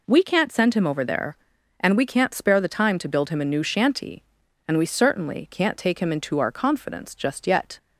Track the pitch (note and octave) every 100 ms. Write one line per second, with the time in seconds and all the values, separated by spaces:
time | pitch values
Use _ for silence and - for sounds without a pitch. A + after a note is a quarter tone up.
0 | - C#4+ F#4+ F4 D4 - A#3 A3+ E3 C#3+
1 | A#2+ - C#3+ - _ _ _ _ G#3 G3+
2 | C4+ B3 C4 - - G3 F#3 - G#3+ F3+
3 | D3+ C#3+ C#3+ D#3 C#3+ D3 D#3 G3+ C4 C4
4 | - F2 _ _ _ _ - D#3+ E3 -
5 | B3+ - D3+ - - - G3 - F3+ F3
6 | E3+ D#3 - D3 A#2+ - C4 D4+ - F2
7 | - - C#3 - - F#3 - - _